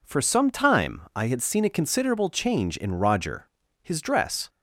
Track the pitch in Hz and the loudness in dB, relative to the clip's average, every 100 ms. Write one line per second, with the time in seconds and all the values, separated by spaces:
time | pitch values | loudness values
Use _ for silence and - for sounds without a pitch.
0 | - 147 - 233 277 - 285 175 73 80 | -2 -2 2 2 2 2 4 4 2 -6
1 | - 101 110 123 - 208 214 - 147 - | -10 -4 -2 -2 -2 0 0 0 0 0
2 | 262 226 196 - 247 196 90 80 101 87 | 0 0 -2 -2 0 0 0 -2 -4 0
3 | 101 104 80 60 _ _ _ _ - 160 | 2 2 0 -8 _ _ _ _ -8 -6
4 | - 277 - - - _ | 0 0 0 -6 -10 _